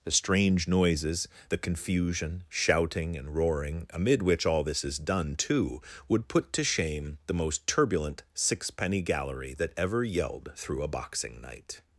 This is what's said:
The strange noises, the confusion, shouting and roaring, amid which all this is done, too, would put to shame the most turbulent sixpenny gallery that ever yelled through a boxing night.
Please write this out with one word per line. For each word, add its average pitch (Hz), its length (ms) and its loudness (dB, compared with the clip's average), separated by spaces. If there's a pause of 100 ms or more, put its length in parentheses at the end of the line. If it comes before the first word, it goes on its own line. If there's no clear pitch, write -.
The 85 80 -4
strange 92 560 4
noises, 85 600 2 (220)
the - 80 0
confusion, 87 920 -2
shouting 82 680 2
and 71 180 -8
roaring, 80 560 0
amid 107 320 2
which 90 240 4
all 80 160 2
this 78 220 -2
is - 120 -4
done, 80 380 -2
too, 90 460 0 (260)
would 113 220 2
put - 240 0
to 156 100 -2
shame 76 640 -2
the - 60 -4
most 80 360 -2
turbulent 82 560 0 (120)
sixpenny - 680 -2
gallery 69 540 -4
that 82 240 -2
ever 98 260 0
yelled 85 540 -2
through 71 260 -4
a 73 60 -2
boxing 62 520 -8
night. - 400 -16 (180)